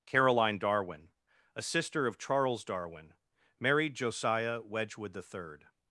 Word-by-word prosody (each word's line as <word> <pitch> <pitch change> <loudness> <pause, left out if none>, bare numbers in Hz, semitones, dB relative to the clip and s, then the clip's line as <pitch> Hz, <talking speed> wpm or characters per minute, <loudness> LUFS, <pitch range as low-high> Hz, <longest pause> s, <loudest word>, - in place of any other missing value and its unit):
Caroline 120 -6 +5
Darwin, 95 -6 -1 0.5
a - - -7
sister 160 -4 0
of 110 - -4
Charles 130 -5 0
Darwin, 85 -3 -8 0.5
married 145 +3 +3
Josiah 115 -1 -1
Wedgwood 110 -2 -6
the 95 - -9
Third. 80 -4 -13
110 Hz, 120 wpm, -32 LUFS, 95-130 Hz, 0.5 s, Caroline